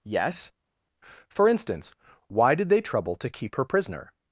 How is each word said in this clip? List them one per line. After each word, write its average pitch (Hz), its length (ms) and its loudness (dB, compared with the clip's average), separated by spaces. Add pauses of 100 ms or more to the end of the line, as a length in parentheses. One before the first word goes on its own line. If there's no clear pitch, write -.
"Yes?" 104 480 -4 (500)
"For - 460 0
instance 110 460 -2 (360)
why 117 260 4
did 180 140 -2
they 208 120 4
trouble 90 360 -2
to 123 120 -8
keep - 280 -8
her 135 80 -2
prisoner?" 92 480 -4 (200)